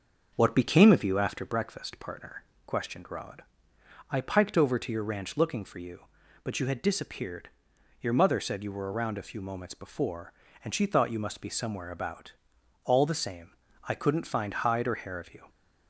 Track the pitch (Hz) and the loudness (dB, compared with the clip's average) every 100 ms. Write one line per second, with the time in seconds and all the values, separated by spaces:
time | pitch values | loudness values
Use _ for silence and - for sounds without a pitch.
0 | _ _ _ - 113 - - 160 220 185 | _ _ _ 2 4 4 4 10 10 10
1 | 101 95 101 - 95 113 - - - - | 4 0 0 -4 -4 -4 -4 -10 -14 -12
2 | - 90 - - _ _ - 110 - 101 | -12 -12 -14 -16 _ _ -6 -4 -4 -12
3 | 87 82 76 - - _ _ _ - - | -10 -12 -12 -18 -20 _ _ _ -20 -20
4 | - 135 - 202 208 170 139 123 - 110 | -4 -4 2 2 4 4 4 2 -2 -4
5 | 104 101 95 - 156 120 95 95 87 90 | -2 -4 -6 0 0 0 -8 -10 -12 -14
6 | - _ _ - - - 131 127 202 190 | -20 _ _ -10 -8 -4 -2 0 0 -2
7 | - - 101 87 - _ _ _ _ _ | -8 -8 -8 -8 -14 _ _ _ _ _
8 | 120 123 180 113 - 101 101 98 98 104 | 0 4 4 2 -2 -6 -6 -6 -4 -2
9 | 113 101 - 107 95 95 90 - - - | -4 -4 -8 -8 -8 -8 -10 -14 -14 -4
10 | 123 85 82 _ _ - 117 - 202 147 | -4 -4 -12 _ _ -12 -8 -2 2 2
11 | 120 113 104 - 101 - 113 101 87 87 | 2 -2 -6 -8 -8 -6 -6 -6 -8 -6
12 | 90 80 - _ _ _ _ _ - 127 | -6 -8 -18 _ _ _ _ _ 2 4
13 | 147 156 - 87 85 _ _ _ - 113 | 4 0 -6 -10 -18 _ _ _ -6 0
14 | 151 156 - 120 104 - 120 117 123 107 | 2 0 -2 -4 -2 -2 0 0 0 -4
15 | 98 90 - - - _ _ _ | -6 -10 -10 -18 -20 _ _ _